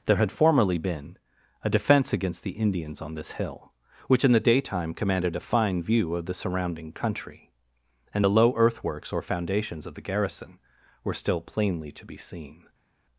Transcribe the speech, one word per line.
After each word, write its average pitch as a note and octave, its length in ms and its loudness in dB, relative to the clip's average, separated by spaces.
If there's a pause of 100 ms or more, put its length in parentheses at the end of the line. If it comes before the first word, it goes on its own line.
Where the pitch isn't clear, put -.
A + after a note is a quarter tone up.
There G#2 80 4
had G2 160 0
formerly B2 460 4
been D#2+ 400 -6 (460)
a A2+ 60 0
defense C3 420 4
against F#2 320 -2
the G2 80 -4
Indians F2+ 500 -2
on D#2+ 120 -8
this D#2 200 -10
hill, - 380 -6 (360)
which C3 180 4
in B2+ 60 6
the A#2 80 6
daytime G2+ 540 2
commanded F2+ 420 0
a E2 40 -2
fine G2 440 0
view F#2 320 2
of E2+ 100 -4
the F2+ 80 -4
surrounding F2 580 -4
country, - 600 -6 (640)
and G#2 120 2
the G2 80 4
low A2+ 240 4
earthworks A2+ 560 0
or E2+ 120 -2
foundations F2 640 -4
of D2+ 80 -12
the D#2+ 60 -12
garrison F#2+ 580 -6 (440)
were F#2+ 120 -2
still F2 260 -2
plainly F2 500 -2
to - 140 -18
be D#2+ 120 -14
seen. D#2+ 520 -14 (500)